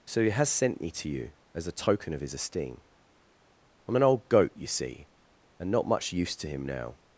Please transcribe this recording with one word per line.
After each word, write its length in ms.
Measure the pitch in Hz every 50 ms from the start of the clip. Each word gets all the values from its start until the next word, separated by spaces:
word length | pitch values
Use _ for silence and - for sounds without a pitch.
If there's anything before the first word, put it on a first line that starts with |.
| _
So 180 | - - 117 113
he 60 | 110
has 180 | 101 131 147 147
sent 320 | - - 131 127 - -
me 100 | - 82
to 180 | - - - 76
you 220 | 71 65 58 57 - _ _ _ _
as 140 | 82 82
a 40 | 87
token 420 | - - - 110 101 101 - - 78
of 80 | 67
his 120 | 71 71 73
esteem. 480 | 67 - - - 92 73 64 62 - _ _ _ _ _ _ _ _ _ _ _ _ _ _ _ _ _ _ _ _ _
I'm 100 | - 113
an 60 | 127
old 260 | 135 135 131 113 - _
Goat, 240 | 120 107 90 - -
you 120 | - -
see, 400 | - - - 65 62 60 - 73 _ _ _ _ _ _ _ _ _ _ _
and 120 | 87 92
not 180 | 107 117 - -
much 240 | 113 - - -
use 240 | 87 90 87 - -
to 120 | - - 76
him 160 | 73 69 67
now. 340 | 67 67 64 60 60 60 _ _ _ _